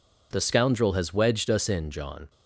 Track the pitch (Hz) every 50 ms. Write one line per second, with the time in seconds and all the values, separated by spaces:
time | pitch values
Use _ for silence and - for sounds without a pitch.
0 | _ _ _ _ _ _ - 98 - - - 120 120 135 127 107 117 101 90 92
1 | 87 - - 101 110 120 117 104 - - 113 104 - - 101 85 78 76 73 78
2 | 73 71 71 73 76 - _ _ _